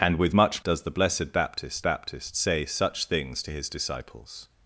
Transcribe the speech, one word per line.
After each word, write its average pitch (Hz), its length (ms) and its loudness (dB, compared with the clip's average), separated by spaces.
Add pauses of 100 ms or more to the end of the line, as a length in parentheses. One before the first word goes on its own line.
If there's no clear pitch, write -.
And 87 160 4
with 87 180 4
much 104 300 6
does 85 180 2
the - 80 -6
blessed 90 420 0
Baptist - 540 -4
Baptist - 540 -4
say 80 300 0
such - 400 -2
things 67 380 -2
to 78 100 -8
his 73 160 -6
disciples. - 800 -8 (160)